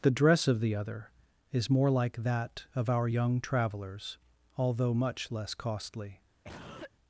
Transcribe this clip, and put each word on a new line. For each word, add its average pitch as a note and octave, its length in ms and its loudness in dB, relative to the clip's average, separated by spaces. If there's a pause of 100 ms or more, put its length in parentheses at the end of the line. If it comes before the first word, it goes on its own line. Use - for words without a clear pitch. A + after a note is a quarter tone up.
The C#3 100 6
dress D3+ 360 4
of A#2 140 2
the A2 120 2
other G#2+ 380 -6 (400)
is A#2+ 180 -2
more C3+ 220 4
like B2 320 0
that A#2+ 500 -2
of B2 160 -2
our A#2+ 200 2
young A#2+ 340 2
travelers, G#2 760 -4 (400)
although B2 340 2
much A#2+ 400 0
less A2 220 -6
costly. G#2 680 -8 (880)